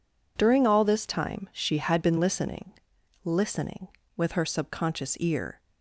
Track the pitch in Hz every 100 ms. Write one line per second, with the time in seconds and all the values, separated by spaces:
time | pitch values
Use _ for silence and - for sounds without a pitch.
0 | _ _ _ - 214 262 247 208 208 214
1 | - - - - - - - 151 - 170
2 | 170 165 180 - - - 185 _ _ _
3 | _ _ 170 165 208 - 147 - 185 _
4 | _ - 170 - 160 - 147 - 165 -
5 | 139 - 170 143 76 - _ _